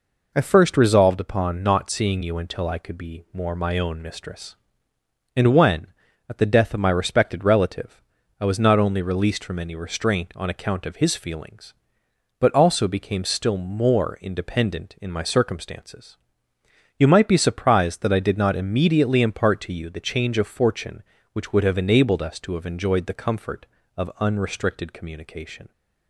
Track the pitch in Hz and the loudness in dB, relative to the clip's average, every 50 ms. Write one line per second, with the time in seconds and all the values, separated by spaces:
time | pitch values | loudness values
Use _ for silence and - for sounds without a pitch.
0 | _ _ _ _ _ _ _ 147 135 - - 196 180 - - 147 120 107 107 104 | _ _ _ _ _ _ _ -4 0 4 4 4 4 4 4 4 4 6 6 6
1 | 95 95 92 95 92 - - 101 90 87 87 87 95 101 98 98 - - - - | 6 6 4 0 -8 -6 -4 -4 -4 -2 -4 -2 0 0 0 0 -2 -6 -6 -4
2 | 113 101 95 92 85 85 85 85 85 85 - - 90 82 85 82 - - 87 85 | -2 -2 -2 -2 -4 -6 -6 -6 -8 -8 -6 -6 -4 -4 -6 -8 -10 -12 -12 -12
3 | 85 82 82 85 - _ - 92 90 87 87 87 87 87 87 90 90 85 80 80 | -12 -12 -14 -16 -18 _ -10 -8 -6 -6 -4 -4 -4 -2 -2 -2 -2 -2 -4 -8
4 | 80 80 - - - - - - - - - _ _ _ _ _ _ _ _ _ | -10 -12 -14 -14 -16 -16 -16 -16 -18 -20 -20 _ _ _ _ _ _ _ _ _
5 | _ _ _ _ _ _ _ 127 123 117 127 160 165 113 85 76 87 _ _ _ | _ _ _ _ _ _ _ 2 4 6 6 6 6 4 2 -2 -6 _ _ _
6 | _ _ _ _ _ - 120 - 107 104 110 113 110 - - 104 98 92 90 87 | _ _ _ _ _ -16 -2 -2 0 4 4 2 2 2 -2 -2 0 2 0 0
7 | - - - 117 107 - - 85 95 101 110 107 92 - - - - - _ _ | -2 0 2 2 0 0 -4 -2 2 2 4 4 2 0 -4 -12 -12 -14 _ _
8 | _ _ _ _ _ _ _ _ 104 98 95 101 110 110 107 104 104 101 98 95 | _ _ _ _ _ _ _ _ -4 -2 -2 2 4 4 6 4 4 2 0 -2
9 | 87 90 92 92 101 104 101 - - - 92 87 85 85 82 80 85 - - - | -2 -2 0 2 0 0 0 -2 -8 -8 -6 -6 -6 -8 -8 -10 -10 -10 -8 -2
10 | - 113 104 90 85 - - 92 95 90 85 - - 107 98 90 - 87 92 - | 0 0 0 0 -4 -8 -8 -6 -6 -6 -6 -6 -4 -4 -4 -4 -6 -10 -2 -2
11 | 151 170 - - - 85 80 80 - - - 110 - - _ _ _ _ _ _ | -2 -2 -2 -4 -8 -10 -10 -10 -12 -16 -20 -20 -20 -20 _ _ _ _ _ _
12 | _ _ _ _ _ _ _ _ - 123 - 139 160 175 - - 117 95 95 98 | _ _ _ _ _ _ _ _ 2 4 6 6 4 4 4 0 -2 -2 -2 -4
13 | - - 104 95 92 - - - - 120 101 95 90 92 101 107 117 127 127 107 | -6 -6 -6 -4 -4 -4 -6 -2 -2 -2 -2 -2 -6 -8 -4 0 2 2 2 2
14 | 82 - - - - 95 92 90 - - - 123 117 101 82 - - - - _ | 0 -2 -6 -10 -10 -8 -6 -6 -8 -4 -2 0 0 0 -2 -6 -10 -14 -16 _
15 | - 95 85 82 - - - 127 120 - 98 82 - - - - _ - - - | -10 -6 -6 -6 -6 0 0 0 0 0 -6 -10 -10 -14 -16 -18 _ -20 -20 -20
16 | - - - _ _ _ _ _ _ _ _ _ _ _ _ _ _ _ _ _ | -20 -20 -20 _ _ _ _ _ _ _ _ _ _ _ _ _ _ _ _ _
17 | 139 135 165 208 214 - 196 160 - - - - - 127 117 101 90 85 - - | 4 6 6 6 6 4 2 2 2 0 0 2 2 4 4 4 2 0 -4 -4
18 | - 101 98 95 95 104 95 101 101 98 95 90 95 95 104 123 160 180 160 156 | -2 0 0 2 2 0 0 2 0 0 0 -2 -4 -2 0 0 2 2 2 2
19 | 143 120 131 127 120 110 - - - 107 98 - - - 92 85 80 85 87 101 | 2 2 2 2 2 2 0 2 2 2 2 0 -4 -10 -8 -8 -8 -10 -12 -10
20 | - - - 123 123 120 117 110 104 - - - 127 113 110 - - 120 - - | -10 -6 -4 -2 -2 0 0 -2 -2 -2 -2 0 0 0 0 -2 -12 -12 -14 -16
21 | - _ _ _ _ _ _ 110 - - - 101 98 98 92 95 92 92 110 127 | -20 _ _ _ _ _ _ -8 -6 0 0 2 2 4 0 0 2 4 4 4
22 | 139 120 95 85 82 - - - - - 90 82 82 90 85 87 98 98 95 92 | 4 4 0 -2 -2 -8 -10 -12 -10 -8 -8 -6 -6 -8 -8 -4 -2 0 0 0
23 | 87 - - - - 117 113 110 - - - - - _ _ _ _ _ _ - | 0 -4 -10 -6 -4 -4 -4 -4 -6 -10 -12 -12 -14 _ _ _ _ _ _ -8
24 | 92 87 - - 107 107 107 101 98 - - - - 95 - - 90 80 - - | -8 -8 -4 -2 -2 -2 0 -2 -4 -6 -6 -4 -4 -4 -4 -4 -12 -12 -12 -14
25 | - 82 80 76 78 - - 80 78 - - - - - _ _ _ _ _ _ | -12 -12 -12 -14 -16 -14 -14 -14 -14 -12 -16 -18 -18 -20 _ _ _ _ _ _
26 | _ | _